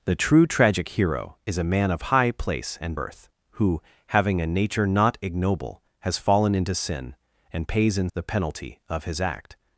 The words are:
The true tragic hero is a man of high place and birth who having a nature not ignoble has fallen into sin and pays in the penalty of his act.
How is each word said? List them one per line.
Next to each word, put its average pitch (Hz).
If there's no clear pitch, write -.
The 92
true 160
tragic 104
hero 73
is 90
a 87
man 95
of 85
high 127
place -
and 80
birth 71
who 90
having 98
a 80
nature 101
not 104
ignoble 87
has 92
fallen 104
into 92
sin 65
and 82
pays 107
in 92
the 87
penalty 82
of 82
his 82
act. 80